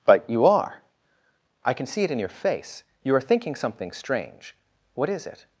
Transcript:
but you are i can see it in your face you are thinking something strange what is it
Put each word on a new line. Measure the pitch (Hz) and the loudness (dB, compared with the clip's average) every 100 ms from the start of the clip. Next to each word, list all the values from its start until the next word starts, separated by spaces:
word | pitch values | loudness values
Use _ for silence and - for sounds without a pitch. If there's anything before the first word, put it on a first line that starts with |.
but | - 98 - | 6 6 4
you | 113 | 4
are | 147 202 - - _ _ _ _ _ _ _ _ | 4 4 0 -12 _ _ _ _ _ _ _ _
i | 120 | -4
can | 127 | -4
see | 131 - | -6 -4
it | 185 | -2
in | 127 | -2
your | 95 | -6
face | - 196 101 - - _ _ | -4 -4 -4 -8 -20 _ _
you | 135 | 0
are | 135 | 0
thinking | 131 233 180 | 2 0 0
something | 135 123 - 90 | -6 -6 -6 -10
strange | - - 123 64 - - _ _ _ _ | -10 -4 -4 -4 -16 -20 _ _ _ _
what | - 147 | -6 -4
is | 196 | -4
it | - - _ _ | -10 -18 _ _